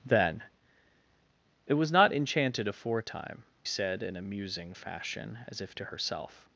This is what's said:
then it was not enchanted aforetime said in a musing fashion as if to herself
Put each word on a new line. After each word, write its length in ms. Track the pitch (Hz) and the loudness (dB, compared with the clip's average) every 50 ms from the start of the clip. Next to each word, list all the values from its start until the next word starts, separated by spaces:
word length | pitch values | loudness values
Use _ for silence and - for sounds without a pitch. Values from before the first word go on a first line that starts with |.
| - | 4
then 380 | - 117 107 92 82 78 80 - - _ _ _ _ _ _ _ _ _ _ _ _ _ _ _ _ _ _ _ _ _ _ _ | 6 6 6 6 4 2 -4 -12 -16 _ _ _ _ _ _ _ _ _ _ _ _ _ _ _ _ _ _ _ _ _ _ _
it 80 | - 147 | 0 2
was 160 | 147 160 151 | 2 4 6
not 220 | 165 185 202 208 - | 8 8 8 8 6
enchanted 540 | 143 147 - - 156 139 131 120 - 107 | 2 0 2 2 2 2 2 0 0 -2
aforetime 760 | 104 98 - - 123 113 113 110 - - - - - - - - _ _ _ _ | -2 -4 -4 -2 -2 0 0 -2 -4 -8 -8 -8 -10 -12 -14 -18 _ _ _ _
said 380 | - - - 101 95 92 - | -6 -2 0 0 0 0 -2
in 140 | 107 92 92 | -4 -4 -4
a 60 | 87 | -6
musing 520 | 92 98 101 101 98 95 90 90 85 87 | -6 -4 -4 -4 -4 -4 -6 -8 -8 -10
fashion 680 | 90 - - - 87 82 - - - - 101 107 113 117 120 - | -14 -12 -10 -10 -8 -8 -8 -8 -8 -6 -8 -8 -10 -10 -12 -12
as 120 | - - | -8 -8
if 140 | 98 - - | -10 -10 -8
to 100 | - 98 | -10 -10
herself 640 | - - - - - 98 78 - - - - - _ _ | -8 -6 -6 -4 -4 -4 -4 -6 -10 -14 -20 -20 _ _